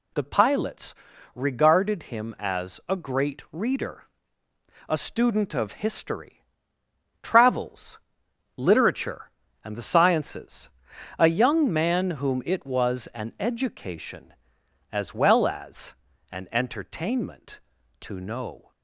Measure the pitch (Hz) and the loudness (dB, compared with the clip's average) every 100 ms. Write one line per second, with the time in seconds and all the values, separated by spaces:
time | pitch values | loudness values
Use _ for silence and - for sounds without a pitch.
0 | _ - 135 - 240 277 101 - - - | _ -6 -2 2 4 2 -2 -6 -18 -18
1 | - - - 120 139 120 156 175 185 196 | -20 -20 -18 -4 -4 4 6 6 2 -4
2 | - 113 110 - 101 92 92 - - 190 | -6 -6 -6 -4 -2 -2 -4 -10 -6 -6
3 | 139 131 143 135 - 160 233 262 101 71 | -2 -2 -2 -4 -14 -6 -4 -2 -4 -8
4 | _ _ _ _ _ _ _ - - 151 | _ _ _ _ _ _ _ -20 -6 -6
5 | - - 240 208 208 143 107 - 220 - | -4 0 2 2 -2 -2 -4 -4 -6 -6
6 | - 95 76 _ _ _ _ _ _ _ | -8 -8 -8 _ _ _ _ _ _ _
7 | _ _ - 226 247 160 87 - - - | _ _ 4 6 6 4 -6 -12 -18 -18
8 | _ _ _ _ _ - 135 233 226 - | _ _ _ _ _ -2 4 6 4 2
9 | - 76 - _ _ _ 107 107 - 170 | -8 -8 -16 _ _ _ -10 -8 2 6
10 | 180 165 - - - - - _ _ - | 6 4 -2 -12 -12 -16 -18 _ _ -20
11 | - - 165 165 254 330 277 156 165 180 | -16 4 4 6 4 4 2 2 2 2
12 | 190 147 139 127 120 123 135 127 123 127 | 0 0 0 0 -2 -4 -2 0 2 0
13 | - 117 110 - 214 233 262 - 101 85 | -6 -8 -8 -4 -4 -2 -6 -4 -8 -8
14 | - 85 67 - _ _ _ _ _ 104 | -10 -14 -18 -20 _ _ _ _ _ -6
15 | 101 110 147 240 127 76 73 - - _ | -6 0 4 4 2 -2 -10 -12 -14 _
16 | _ _ _ 95 92 117 123 110 92 - | _ _ _ -12 -4 -4 -4 -6 -10 -8
17 | 175 254 104 67 - - _ _ _ _ | -4 -4 -6 -10 -20 -20 _ _ _ _
18 | - 95 95 120 107 64 - _ | -10 -8 -6 -6 -8 -10 -20 _